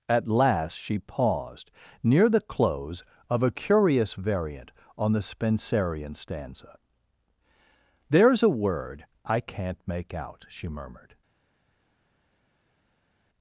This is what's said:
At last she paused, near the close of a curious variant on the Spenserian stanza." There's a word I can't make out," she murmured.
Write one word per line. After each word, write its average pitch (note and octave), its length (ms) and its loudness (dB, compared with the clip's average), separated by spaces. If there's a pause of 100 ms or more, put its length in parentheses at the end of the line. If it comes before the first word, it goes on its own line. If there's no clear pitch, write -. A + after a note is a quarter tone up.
At A#2+ 180 2
last A2 460 2
she - 260 -6
paused, D#2 720 -4 (320)
near D3+ 260 6
the G#3+ 120 2
close D#2+ 600 -2 (260)
of A#2+ 140 0
a B2+ 80 2
curious D#3+ 640 2
variant E2+ 580 -4 (260)
on G#2+ 160 2
the A2 80 2
Spenserian F#2 960 -2
stanza." C#2+ 600 -12 (1300)
There's A3 340 6
a A3+ 60 6
word F2 560 -2 (180)
I A2+ 160 0
can't F#2 480 -6
make F2+ 260 -6
out," D#2 340 -10
she - 200 -12
murmured. C#2 480 -12 (2250)